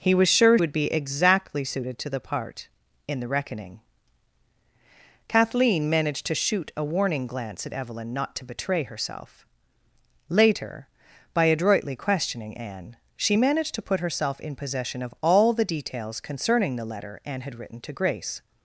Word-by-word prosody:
He 185 0 +4
was 185 0 +5
sure 230 +5 +8
would 165 -4 0
be 150 -1 0
exactly 155 +1 +3
suited 130 -2 -5
to 145 - -6
the 135 -1 -3
part - - -7 0.4
in 145 -2 -3
"The 120 - -5
Reckoning." 110 -8 -5 1.5
Kathleen 225 -8 +3
managed 155 -3 +1
to 160 - -1
shoot 190 -2 -1
a 150 - -2
warning 160 -4 0
glance 120 -6 -7
at - - -9
Evelyn 115 -3 -7
not 135 +2 -5
to 130 - -6
betray 155 +7 -3
herself. 110 -4 -8 0.8
Later, 215 +4 +3 0.5
by 165 -1 +4
adroitly 160 -3 +3
questioning 120 - -2
Anne, 110 -1 -11 0.2
she 205 - +2
managed 290 +7 +2
to 220 - -4
put 190 -3 -2
herself 140 -5 -2
in 150 -2 -8
possession 130 -2 -5
of 125 -1 -8
all 205 +8 +6
the 225 -1 +2
details 130 - -6
concerning 180 - 0
the 115 -2 -6
letter 105 -2 -10
Anne 135 -3 -6
had 135 -1 -10
written 120 0 -13
to - - -10
Grace. - - -3
145 Hz, 160 wpm, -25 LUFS, 125-185 Hz, 1.5 s, sure